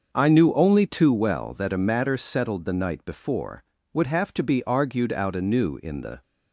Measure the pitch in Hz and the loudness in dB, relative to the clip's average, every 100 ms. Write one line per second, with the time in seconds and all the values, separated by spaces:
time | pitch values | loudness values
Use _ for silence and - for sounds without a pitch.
0 | _ 123 147 156 165 139 185 208 202 - | _ 0 6 6 6 4 4 4 2 2
1 | 156 113 110 76 55 - 98 95 98 113 | 2 4 0 -2 -6 -6 -4 0 0 0
2 | 135 131 - 135 117 98 80 92 92 76 | -2 -4 -4 -4 -2 -4 -4 -4 -4 -6
3 | - 80 - 113 53 53 _ _ _ 151 | -10 -10 -6 -4 -6 -12 _ _ _ -4
4 | 160 165 196 - 143 131 - 127 143 123 | -2 -2 -2 -4 -2 -2 0 -2 -2 -2
5 | 120 - 98 90 95 123 92 69 80 71 | -2 -2 -4 -2 0 0 0 -4 -8 -8
6 | 57 62 _ _ _ | -10 -14 _ _ _